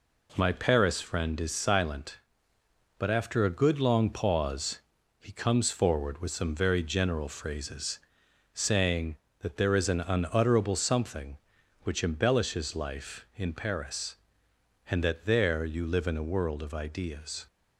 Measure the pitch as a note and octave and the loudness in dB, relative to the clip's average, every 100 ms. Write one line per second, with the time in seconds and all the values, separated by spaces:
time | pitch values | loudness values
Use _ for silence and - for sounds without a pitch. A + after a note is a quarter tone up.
0 | _ _ _ - F#2 F2 - B2 F#2+ - | _ _ _ 2 2 2 4 6 4 2
1 | - E2+ D#2+ D#2+ E2 - - G2 E2 C#2+ | -4 -2 -2 -2 -4 -2 2 2 2 -4
2 | - - _ _ _ _ _ _ _ _ | -12 -18 _ _ _ _ _ _ _ _
3 | G2 A2+ - A#2+ G2+ F2 C#3+ D3 C3 A2+ | 0 0 0 2 2 4 2 4 4 4
4 | A2 - G#2+ E2+ C#2+ C#2 - - _ _ | 4 2 2 2 0 -4 -6 -8 _ _
5 | _ _ - - A#2+ A#2+ A2+ - F#2 D#2 | _ _ -18 -4 0 2 0 2 2 2
6 | D2 C#2+ E2+ - E2+ D2+ F#2+ F2+ D#2+ F#2+ | -2 -6 -8 -4 -4 0 2 2 0 0
7 | F#2 D#2+ D2 - D#2+ D2 C#2+ C#2+ - - | 0 -2 -6 -8 -8 -8 -8 -8 -8 -10
8 | _ _ _ _ _ - - G2+ F2+ E2+ | _ _ _ _ _ -6 0 4 4 2
9 | E2 D#2 _ _ F2+ - G2+ G2 F#2+ F2 | -2 -8 _ _ -8 0 2 4 2 0
10 | F2 F#2 E2 A2+ A#2 A#2 G#2 F#2 - B2+ | 0 0 2 2 4 4 2 -2 0 0
11 | A#2 - C#2 C#2+ _ _ _ _ - E2 | 0 -8 -12 -14 _ _ _ _ -6 -2
12 | F2+ D#2 A#2 B2+ G2 E2+ D2+ D#2+ D2 C#2 | -2 2 2 2 0 -4 -6 -6 -6 -8
13 | - - - - F2+ E2 A2 F2+ D2 - | -12 -16 -18 -6 -6 -4 -6 -6 -6 -10
14 | - - _ _ _ _ _ _ - F#2 | -10 -14 _ _ _ _ _ _ -4 0
15 | E2+ D#2+ G2+ A#2 F#2+ D#2+ D#2+ D#2+ E2 F2+ | 0 0 0 2 4 0 -2 -4 0 0
16 | E2+ D#2 D#2 F#2+ E2+ D2+ D2+ D#2 D2+ F2 | 0 -2 -2 -2 -2 -4 -6 -6 -6 -6
17 | F2+ D2+ D2+ - - _ _ | -8 -8 -12 -14 -14 _ _